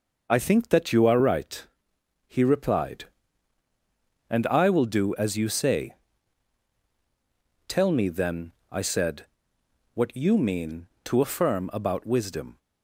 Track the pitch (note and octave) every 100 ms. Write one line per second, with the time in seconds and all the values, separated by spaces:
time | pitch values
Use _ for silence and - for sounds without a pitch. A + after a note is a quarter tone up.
0 | _ _ _ B2 - G#3+ - E3+ - A2+
1 | A2+ B2 C3 E2 - - - _ _ _
2 | _ _ _ - B2+ C#3 C3+ F#2 C2+ -
3 | - _ _ _ _ _ _ _ _ _
4 | _ _ _ A#2 A2+ C3 F#3 F3 A#2 A2
5 | G2 G#2 G#2+ G#2 A2 - D3 F2+ B1+ -
6 | _ _ _ _ _ _ _ _ _ _
7 | _ _ _ _ _ _ - - F#3+ D3
8 | G2 E2 F2 E2+ E2+ _ _ F#2+ - G#2+
9 | E2+ D2 - _ _ _ _ _ _ -
10 | A#2+ C3 E3 A3+ A2+ F2+ E2 E2 F2 _
11 | - A#2+ C#3 - E3 F#2+ F#2 G#2+ G2+ F#2
12 | - B2 G2 D#2+ B1+ A#1 _ _